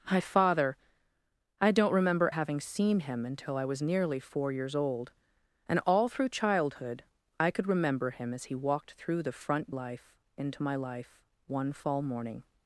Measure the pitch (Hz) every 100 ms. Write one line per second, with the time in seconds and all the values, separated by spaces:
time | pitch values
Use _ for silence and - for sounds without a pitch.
0 | - 185 - 196 185 160 139 143 _ _
1 | _ _ _ _ _ _ 208 208 208 190
2 | 185 175 170 160 151 147 - - 208 202
3 | 139 120 120 139 - 135 135 139 151 185
4 | 175 135 - 147 139 135 131 143 143 120
5 | 123 _ _ _ _ _ - 170 - 190
6 | 240 - 262 - 214 196 147 - 123 120
7 | _ _ _ _ 170 - 196 185 156 135
8 | 123 - 123 123 - 131 139 143 - -
9 | - 170 147 - - 147 - 135 123 123
10 | - _ _ - 143 139 143 139 131 123
11 | 123 _ _ _ - 135 135 143 151 139
12 | 143 120 117 117 - _